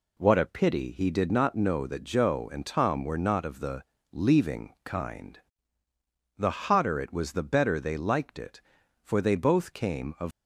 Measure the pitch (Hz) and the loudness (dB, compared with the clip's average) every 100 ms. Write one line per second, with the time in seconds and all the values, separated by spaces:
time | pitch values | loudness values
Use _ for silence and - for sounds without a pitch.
0 | _ _ 95 98 78 - 185 73 64 60 | _ _ 4 6 2 0 0 0 -4 -2
1 | 95 85 90 117 139 - 101 78 67 69 | 0 2 2 2 0 0 0 0 -2 -8
2 | - 120 113 69 58 73 - - 120 71 | -2 2 2 0 -4 -8 -4 0 0 0
3 | 69 80 92 101 82 64 71 67 - _ | -2 -2 0 0 -2 -6 -8 -8 -12 _
4 | _ - 104 156 85 58 57 _ - 95 | _ -2 4 4 4 -6 -10 _ -8 -6
5 | 62 52 50 65 _ _ _ _ _ _ | -6 -8 -16 -20 _ _ _ _ _ _
6 | _ _ _ - 98 - - 202 127 73 | _ _ _ -4 -2 -2 2 2 2 -2
7 | 67 85 78 92 73 143 127 78 73 78 | -4 -4 -4 -4 0 0 2 0 -2 -4
8 | 87 135 - - 55 - _ _ _ _ | -2 -2 -4 -12 -14 -16 _ _ _ _
9 | - 107 101 98 131 180 - - 104 71 | -2 0 2 2 4 2 -2 -6 -4 -4
10 | 67 - 87 - | -6 -6 -10 -8